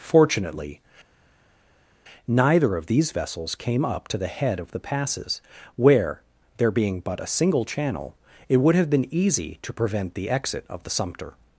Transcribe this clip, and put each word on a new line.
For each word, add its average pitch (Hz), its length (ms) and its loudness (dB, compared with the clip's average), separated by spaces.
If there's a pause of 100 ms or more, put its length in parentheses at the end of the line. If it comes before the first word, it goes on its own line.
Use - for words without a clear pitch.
Fortunately, 80 760 2 (1500)
neither 127 500 4
of 78 100 -6
these 147 240 2
vessels 82 440 -8
came 123 300 -2
up 113 240 -6
to - 80 -4
the 92 160 -4
head 113 260 -2
of 87 120 -10
the - 80 -8
passes, - 600 -6 (360)
where, 120 480 4 (340)
there 113 140 2
being 98 300 0
but 90 200 -6
a 82 60 -10
single 156 400 0
channel, 98 480 -6 (340)
it 131 80 4
would 151 180 4
have 175 140 2
been 139 240 0
easy 165 480 -2
to - 120 -12
prevent 101 420 -4
the 95 160 -6
exit - 360 -6
of 87 160 -12
the - 60 -16
Sumter. 82 460 -6 (240)